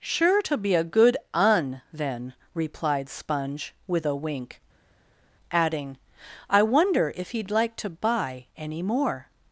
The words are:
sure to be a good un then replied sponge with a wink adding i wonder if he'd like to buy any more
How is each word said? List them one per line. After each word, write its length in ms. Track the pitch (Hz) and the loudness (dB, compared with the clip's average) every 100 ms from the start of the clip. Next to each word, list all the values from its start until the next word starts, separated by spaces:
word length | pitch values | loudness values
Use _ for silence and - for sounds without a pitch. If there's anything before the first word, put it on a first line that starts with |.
sure 380 | - - 339 403 | -6 0 2 2
to 160 | - 269 | 0 -2
be 160 | 196 | 2
a 100 | 175 | 0
good 320 | 165 220 240 - _ | 2 6 6 4 _
un 520 | - 208 202 139 131 _ | 2 4 4 0 -6 _
then 400 | 156 143 120 123 - _ | -6 -4 -4 -8 -14 _
replied 520 | 165 160 - 156 143 135 | -6 -6 -2 0 0 -4
sponge 680 | - - 147 139 147 - _ | -12 -4 -4 -4 -6 -10 _
with 180 | - 170 | -4 -2
a 120 | 151 | 0
wink 440 | 143 156 139 123 - _ _ _ _ _ _ _ _ _ | -2 -4 -6 -8 -16 _ _ _ _ _ _ _ _ _
adding 480 | 170 160 151 139 135 _ _ - - - | 0 0 -2 -6 -12 _ _ -20 -20 2
i 140 | 202 | 4
wonder 500 | 214 262 392 302 151 - | 4 4 4 2 0 -2
if 160 | 180 | -6
he'd 180 | 233 196 | -6 -2
like 280 | 214 226 - | 0 0 -4
to 100 | 202 | -10
buy 600 | 165 220 233 135 127 - | -4 -2 0 -4 -8 -16
any 280 | - 156 156 | -10 -8 -4
more 460 | 185 247 262 131 - _ _ | -2 0 0 -4 -10 _ _